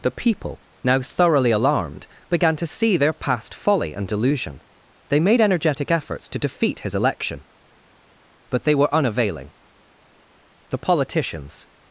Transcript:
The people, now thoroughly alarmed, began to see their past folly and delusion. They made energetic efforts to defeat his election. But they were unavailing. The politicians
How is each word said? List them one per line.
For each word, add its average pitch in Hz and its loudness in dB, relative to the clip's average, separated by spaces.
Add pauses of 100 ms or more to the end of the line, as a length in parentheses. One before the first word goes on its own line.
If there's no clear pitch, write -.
The 127 0
people, - -4 (220)
now 131 2
thoroughly 139 2
alarmed, 107 0 (220)
began 160 2
to 160 -4
see 220 2
their 147 2
past - -4
folly 127 0
and 98 -4
delusion. 107 -2 (480)
They 147 2
made 208 4
energetic 170 0
efforts - -4
to 123 -6
defeat - -2
his 95 -6
election. 98 -2 (1040)
But 123 -2
they 151 2
were 143 2
unavailing. 107 0 (1160)
The 131 -4
politicians 135 -2 (240)